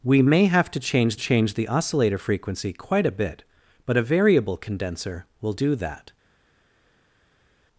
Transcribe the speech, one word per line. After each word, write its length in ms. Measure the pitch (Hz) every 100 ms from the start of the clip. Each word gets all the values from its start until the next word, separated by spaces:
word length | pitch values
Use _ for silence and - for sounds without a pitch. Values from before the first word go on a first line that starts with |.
We 200 | 123 135
may 220 | 131 165
have 260 | 196 180 165
to 80 | 147
change 380 | - 131 113
change 400 | 107 - 120 110
the 140 | 101 113
oscillator 500 | 131 - 151 110 98
frequency 540 | - 98 - 92 104
quite 360 | - - 196 165
a 40 |
bit, 320 | 101 98 - _ _ _ _ -
but 100 | 123
a 80 |
variable 520 | 117 170 208 160 101 90
condenser 680 | - 98 92 87 98 87 - _
will 120 | 107
do 240 | 101 139 135
that. 360 | 82 76 - _ _ _ _ _ _ _ _ _ _ _ _ _ _ _ _